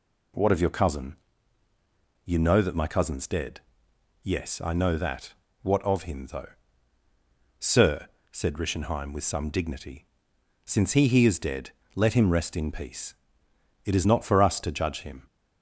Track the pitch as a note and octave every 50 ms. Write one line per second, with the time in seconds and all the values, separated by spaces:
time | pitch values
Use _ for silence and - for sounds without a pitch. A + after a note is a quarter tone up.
0 | _ _ _ _ _ _ _ - G2 G#2+ G2 D#2 F2 D#2+ - - G#2 F2 D2 D2
1 | B1+ C2+ - _ _ _ _ _ _ _ _ _ _ _ _ _ _ _ _ _
2 | _ _ _ _ _ - F2 E2 D#2+ E2 F2+ G#2+ G2 F2+ C#2 D#2 D2+ D2 - G2
3 | E2+ D#2 D2+ C2+ - - G2 E2+ C2+ A1+ - - _ _ _ _ _ _ _ _
4 | _ _ _ _ _ G2+ F2+ C#2+ - - - - E2+ E2+ E2 E2+ F#2 F2+ E2 D#2
5 | F2 D2+ C2 B1+ - - - _ _ _ _ _ - F#2 G2+ F#2+ - G2+ G2 F2
6 | - E2 D2 C2+ C2 C2 - C#2 - - - _ _ _ _ _ _ _ _ _
7 | _ _ _ _ _ _ _ _ _ _ _ _ - - - B2+ G#2+ D#2+ D2 C#2+
8 | - - _ _ _ _ - - - E2 D2 D#2 E2 D#2 - E2 D2+ D#2 D#2+ D2
9 | C#2+ C#2+ C#2+ D2+ - - - D#2 D2+ D2+ C#2+ F#2 E2+ D#2+ C#2 C2 - D2 B1+ C2
10 | _ _ _ _ _ _ _ _ _ _ _ _ _ - - A2+ F#2+ - - C#3+
11 | D3 B2 B2 B2+ A#2+ A2+ F2+ - - D#2 C2+ C2+ C2 - _ _ _ _ _ F#2+
12 | G#2 A2+ - B2 A2 F#2 E2+ E2+ E2 - - F2+ D#2 D2+ - - D2+ A#1+ - -
13 | - - - _ _ _ _ _ _ _ _ _ _ _ _ _ _ G#2+ F#2+ F#2+
14 | E2+ G2+ A2 - - - G#2 G2 G2+ F2+ - - - E2+ C#2+ - D#2+ D2+ C#2+ -
15 | - D2+ C2 B1+ - _ _ _ _ _ _ _